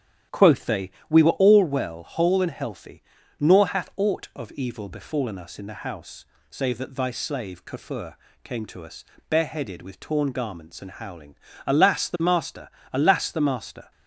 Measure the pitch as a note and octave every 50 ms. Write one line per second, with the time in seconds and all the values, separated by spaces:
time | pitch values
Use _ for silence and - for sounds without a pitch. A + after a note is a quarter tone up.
0 | _ _ _ _ _ _ - - G3 E3+ C#3 - - - A2 G2 F#2+ F2+ _ -
1 | - _ D3+ D#3+ D3+ E3 - - F#3+ G3+ G#3+ G#3 F#3 D3 C#3 C3+ G#2 E2+ E2 E2
2 | - - - - E3+ F3 F#3 F#3+ F#3 E3+ C3+ - C#3+ A#2 G#2 - - - - -
3 | _ _ _ _ _ _ _ _ D3 D#3 F#3 G3+ G3+ G3 - D#3+ - - _ -
4 | G3 G#3+ F3+ - - - _ - A#2+ G#2 - - C3 B2 - A2 G2+ F#2+ F#2 G2+
5 | - - - D3 C3 A#2 G2+ F#2 F2 - - - G2+ G2+ G#2 - - C3+ A2+ F2
6 | - - - - - _ _ _ _ _ - - C#3 B2+ B2 A#2 C3 - C3 C3
7 | B2+ B2+ A#2+ - - - D3 C3 A2 F#2+ F2+ - _ - - - - - C#3+ A#2+
8 | F2+ D#2+ - _ _ _ _ _ _ - B2+ A#2 A2 G2+ - F#2+ E2 D#2+ - -
9 | - _ _ - _ _ D#3 D#3+ D#3+ C3 - D#3 C#3 G#2+ F#2 - G2 F#2+ F#2 _
10 | - - D#3 D3 D3 C#3 B2 C3 A#2+ G#2+ F2 E2+ D#2+ D#2+ - - G#2 F#2 - -
11 | A2+ G2+ F2+ E2 D2 C#2+ - _ _ - - - - - C#3 D3+ F3 G3+ D#3+ -
12 | - - - - E3 F3 F3+ E3+ C#3+ - - - D2 - _ _ - - - C3+
13 | D3 F3+ F3+ - - - - D#3+ D3+ C#3+ C3 A#2+ - - - - - _ _ _
14 | _